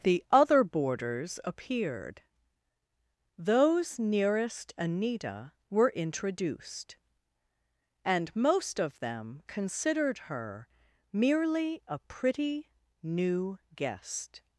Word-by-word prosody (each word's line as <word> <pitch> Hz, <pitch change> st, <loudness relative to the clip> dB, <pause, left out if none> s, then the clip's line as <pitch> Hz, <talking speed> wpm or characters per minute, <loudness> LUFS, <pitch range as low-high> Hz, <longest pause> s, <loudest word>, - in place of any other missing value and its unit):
The 180 Hz, -2 st, +4 dB
other 280 Hz, 0 st, +9 dB
boarders 135 Hz, -, -3 dB
appeared, 220 Hz, +6 st, -5 dB, 1.1 s
those 290 Hz, -, +4 dB
nearest 215 Hz, +1 st, 0 dB
Anita 170 Hz, -, -3 dB, 0.2 s
were 225 Hz, +5 st, +5 dB
introduced, 175 Hz, +2 st, -5 dB, 1.1 s
and 175 Hz, -2 st, 0 dB
most 315 Hz, -, +2 dB
of 150 Hz, -, -2 dB
them 115 Hz, +2 st, -8 dB
considered 275 Hz, +8 st, -1 dB
her 110 Hz, -1 st, -8 dB, 0.4 s
merely 320 Hz, +7 st, +2 dB
a 150 Hz, -, -5 dB
pretty, 295 Hz, -, -2 dB, 0.3 s
new 180 Hz, +3 st, -1 dB, 0.2 s
guest. 130 Hz, -11 st, -6 dB
195 Hz, 80 wpm, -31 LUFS, 160-265 Hz, 1.1 s, other